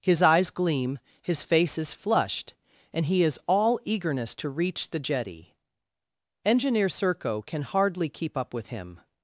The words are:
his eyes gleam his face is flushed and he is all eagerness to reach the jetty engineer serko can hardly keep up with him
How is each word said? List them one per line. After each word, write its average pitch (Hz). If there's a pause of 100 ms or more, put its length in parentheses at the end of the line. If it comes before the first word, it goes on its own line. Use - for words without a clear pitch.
his 175
eyes 175
gleam 139 (240)
his -
face 170
is 160
flushed - (360)
and 165
he 180
is 156
all 214
eagerness 160
to -
reach 175
the 160
jetty 110 (880)
engineer 220
serko 131
can 147
hardly 180
keep -
up 127
with 117
him 90 (220)